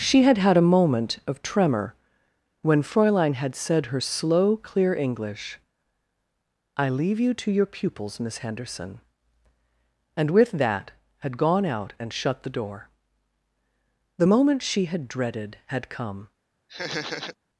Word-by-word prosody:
She 270 Hz, -2 st, +6 dB
had 265 Hz, -4 st, +6 dB
had 190 Hz, -1 st, +6 dB
a 170 Hz, 0 st, +7 dB
moment 155 Hz, -, +3 dB
of 140 Hz, 0 st, -5 dB
tremor 135 Hz, -, 0 dB, 0.7 s
when 155 Hz, -2 st, +3 dB
Fräulein 195 Hz, -5 st, +3 dB
had 135 Hz, 0 st, -5 dB
said 160 Hz, -3 st, -1 dB
her 135 Hz, +1 st, -3 dB
slow 175 Hz, -, +2 dB
clear 190 Hz, -4 st, 0 dB
English, 110 Hz, -6 st, -6 dB, 1.2 s
"I 140 Hz, -1 st, +1 dB
leave 165 Hz, -, -1 dB
you 245 Hz, 0 st, +2 dB
to 215 Hz, -2 st, -4 dB
your 200 Hz, 0 st, +3 dB
pupils, 145 Hz, -, -7 dB
Miss 115 Hz, -2 st, -6 dB
Henderson," 110 Hz, -5 st, -10 dB, 1.1 s
and 155 Hz, -1 st, 0 dB
with 230 Hz, +7 st, +6 dB
that 115 Hz, -, -2 dB, 0.3 s
had 125 Hz, -4 st, -7 dB
gone 175 Hz, +6 st, +3 dB
out 110 Hz, -, -5 dB
and 115 Hz, -1 st, -9 dB
shut 130 Hz, -2 st, -3 dB
the 135 Hz, +1 st, -9 dB
door. 100 Hz, -, -8 dB, 1.3 s
The 170 Hz, +1 st, +5 dB
moment 265 Hz, +7 st, +5 dB
she 200 Hz, -5 st, 0 dB
had 175 Hz, -6 st, -5 dB
dreaded 115 Hz, -4 st, -6 dB
had 130 Hz, -2 st, -6 dB
come. 105 Hz, -4 st, -10 dB
145 Hz, 135 wpm, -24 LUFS, 120-190 Hz, 1.3 s, a